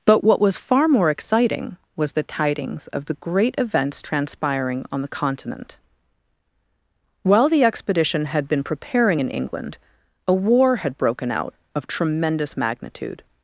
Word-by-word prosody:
But 215 0 +7
what 220 - +5
was 200 -2 +4
far 265 +4 +3
more 230 - +5
exciting, 225 - 0 0.2
was 150 -2 -2
the 155 - 0
tidings 145 -1 -3
of 140 - -6
the 155 - -4
great 195 - 0
events 210 - -1
transpiring 140 -3 -3
on 140 0 -3
the 140 - -5
Continent. 135 -1 -6 1.5
While 210 +9 +6
the 310 -4 +4
expedition 170 -8 +1
had 150 -2 -2
been 145 -2 0
preparing 170 - +1
in 130 - -1
England, 65 - -6 0.5
a 185 - +4
war 245 +7 +4
had 145 - -4
broken 120 +1 -1
out - - -3 0.2
of 145 -2 -4
tremendous 160 -2 -1
magnitude. - - -5
160 Hz, 145 wpm, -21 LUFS, 145-215 Hz, 1.5 s, But